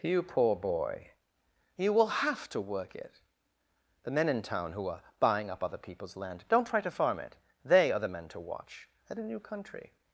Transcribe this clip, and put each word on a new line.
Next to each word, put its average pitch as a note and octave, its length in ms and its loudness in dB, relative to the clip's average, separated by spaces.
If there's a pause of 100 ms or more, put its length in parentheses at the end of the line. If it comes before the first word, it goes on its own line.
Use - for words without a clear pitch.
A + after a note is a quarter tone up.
"You F3 200 2
poor A#2+ 320 4
boy, E2 560 -2 (640)
you G3+ 160 2
will A3 140 6
have C4+ 420 -2
to - 100 -4
work G2 380 -4
it. - 240 -14 (840)
The C3 60 -6
men D3+ 200 2
in B2 100 0
town F2 320 -4
who F#2+ 160 -4
are F2 140 -6 (180)
buying G#2+ 300 2
up F#2 120 -6
other F2+ 140 -4
people's F2+ 400 -12
land F#2 320 -8
don't A#3+ 180 4
try A3 140 0
to F#3 100 -4
farm A#2+ 300 0
it. A#1+ 160 -12 (280)
They D3+ 280 6
are G#2 80 0
the G#2 80 -2
men E2+ 220 -8
to - 100 -10
watch, - 480 -12 (220)
at - 80 -8
a A3+ 40 -8
new A3 180 -8
country. - 520 -12 (220)